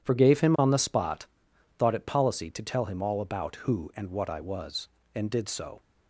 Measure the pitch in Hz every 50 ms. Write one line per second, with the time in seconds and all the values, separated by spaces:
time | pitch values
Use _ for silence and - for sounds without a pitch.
0 | _ - 127 117 131 135 147 - - 160 160 151 139 135 139 135 - - - 110
1 | 87 80 76 - - _ _ _ _ _ _ _ _ _ _ _ 127 117 110 110
2 | - - - 143 131 123 - - 82 82 - - 107 - - 127 117 95 95 90
3 | 98 104 104 101 104 90 101 98 82 73 - - - - 120 90 78 - _ 110
4 | 101 90 90 101 98 87 80 76 78 92 98 95 78 71 - - - _ _ _
5 | _ _ _ 113 107 107 120 120 110 - - - 82 73 - - _ _ _ _
6 | _